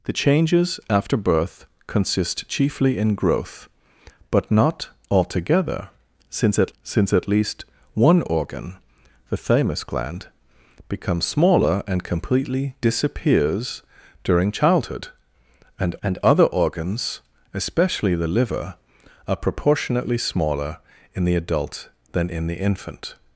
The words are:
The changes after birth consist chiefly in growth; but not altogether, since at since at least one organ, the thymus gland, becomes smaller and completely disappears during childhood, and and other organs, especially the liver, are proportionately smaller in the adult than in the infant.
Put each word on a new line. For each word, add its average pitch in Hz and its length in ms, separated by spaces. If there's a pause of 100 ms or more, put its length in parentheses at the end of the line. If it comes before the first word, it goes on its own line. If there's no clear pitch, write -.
The 131 80
changes 165 640 (100)
after 101 260
birth 85 500 (200)
consist - 640
chiefly 135 500
in 107 160
growth; - 560 (600)
but - 180
not 117 400 (220)
altogether, 98 800 (360)
since - 300
at 101 240
since - 320
at 98 160
least 104 380 (260)
one 147 300
organ, 78 560 (520)
the 104 60
thymus 117 480
gland, 69 440 (600)
becomes 87 380
smaller 101 600
and 92 200
completely 131 760
disappears 113 1000 (420)
during 90 260
childhood, 147 600 (680)
and 87 240
and 92 200
other 151 240
organs, 87 760 (340)
especially 104 600
the 82 120
liver, 90 500 (500)
are 98 100
proportionately 123 840
smaller 76 580 (380)
in 92 100
the 87 100
adult 82 540 (220)
than 87 180
in 82 160
the 85 120
infant. - 580 (220)